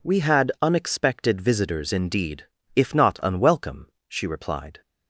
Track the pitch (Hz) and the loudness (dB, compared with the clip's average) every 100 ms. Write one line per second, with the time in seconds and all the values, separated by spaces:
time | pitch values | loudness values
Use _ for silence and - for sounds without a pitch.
0 | 170 196 151 147 131 - 156 170 - - | 0 0 4 2 2 0 2 2 -2 -2
1 | 135 - 120 95 98 107 95 80 73 98 | -2 0 0 0 0 0 -2 -4 -4 -2
2 | 90 101 82 73 - _ _ - 131 147 | -2 -2 -4 -8 -16 _ _ 0 2 4
3 | 117 - 95 92 131 165 - 67 - _ | 2 2 -4 2 2 2 -4 -12 -18 _
4 | _ - 92 76 - 73 71 - _ _ | _ -8 -6 -6 -6 -6 -8 -20 _ _